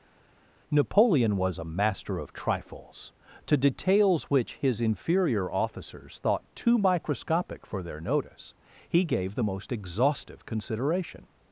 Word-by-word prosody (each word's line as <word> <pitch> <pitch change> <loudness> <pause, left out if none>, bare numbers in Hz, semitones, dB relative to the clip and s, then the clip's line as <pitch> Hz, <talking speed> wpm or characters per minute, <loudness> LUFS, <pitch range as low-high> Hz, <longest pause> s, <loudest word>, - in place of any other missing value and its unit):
Napoleon 145 - +4
was 95 -2 -1
a - - -5
master 95 +6 -1
of - - -8
trifles. - - -6 0.3
To 150 - +3
details 185 +7 +3
which 135 -4 0
his 125 -5 0
inferior 115 - +1
officers - - -5
thought - - 0
too 235 -1 +3
microscopic 175 -2 0
for 95 -4 -5
their 80 -2 -8
notice - - -3 0.3
he 175 +2 +4
gave 95 - -2
the 120 - 0
most 100 +3 -3
exhaustive 115 - -2
consideration. 125 - -3
130 Hz, 125 wpm, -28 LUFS, 100-170 Hz, 0.3 s, Napoleon